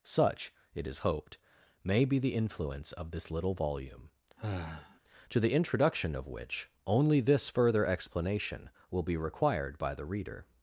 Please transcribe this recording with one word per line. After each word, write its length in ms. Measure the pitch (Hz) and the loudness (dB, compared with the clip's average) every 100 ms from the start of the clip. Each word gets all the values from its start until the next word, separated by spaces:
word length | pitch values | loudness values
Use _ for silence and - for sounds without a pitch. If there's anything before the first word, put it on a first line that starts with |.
Such, 500 | - - 117 - - _ _ | 0 2 2 2 -12 _ _
it 140 | - 69 | -8 -6
is 120 | 67 | 0
hoped, 380 | 98 78 - - _ _ _ _ | 0 0 -6 -20 _ _ _ _
may 220 | 90 104 | 0 4
be 120 | 135 135 | 4 2
the 160 | 131 | 2
influence 580 | 113 110 - 73 69 78 | 0 -2 -2 -4 -4 -8
of 180 | - 80 | -8 -6
this 180 | 82 - | -6 -4
little 240 | 82 92 | -2 -2
volume, 560 | 92 78 71 67 67 71 _ _ - 107 92 80 78 - _ _ - - | 0 -2 -2 -8 -14 -20 _ _ -10 -6 -4 -6 -10 -16 _ _ -20 -4
to 120 | 117 | 0
the 120 | 110 | 2
introduction 640 | 147 175 113 151 - 85 | 2 2 2 2 2 -4
of 140 | 69 67 | -4 -6
which 420 | 58 62 - - _ - | -10 -8 -10 -12 _ 0
only 340 | 110 151 147 | 4 6 4
this 280 | 117 143 - | 6 4 2
further 400 | - 120 110 98 | 4 4 4 2
explanation 800 | 92 - 87 85 104 - 60 65 _ _ | 0 -2 -2 -2 -2 -4 -8 -12 _ _
will 120 | 90 | -4
be 140 | 87 82 | 0 -2
required 640 | 80 - 147 95 69 73 | -2 0 0 2 -4 -4
by 160 | 71 | -6
the 100 | 69 | -4
reader. 400 | 73 104 90 52 - _ | -6 -6 -6 -12 -16 _